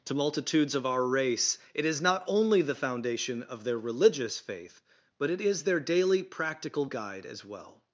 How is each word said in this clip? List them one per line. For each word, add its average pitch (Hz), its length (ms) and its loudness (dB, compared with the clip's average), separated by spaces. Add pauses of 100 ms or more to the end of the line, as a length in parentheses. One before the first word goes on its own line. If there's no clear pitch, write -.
To - 80 -6
multitudes 143 600 0
of 131 100 -2
our 127 200 0
race 127 520 0 (160)
it 147 120 -2
is 156 160 0
not 185 260 2
only 208 340 4
the 143 140 0
foundation 120 680 -4
of 117 200 -12
their 117 160 -2
religious 123 600 4
faith, 90 420 -12 (360)
but 143 120 0
it 180 100 -2
is 202 240 0
their 180 160 2
daily 185 440 2
practical 156 600 -4
guide 107 420 -8
as 107 180 -12
well. 98 380 -16 (120)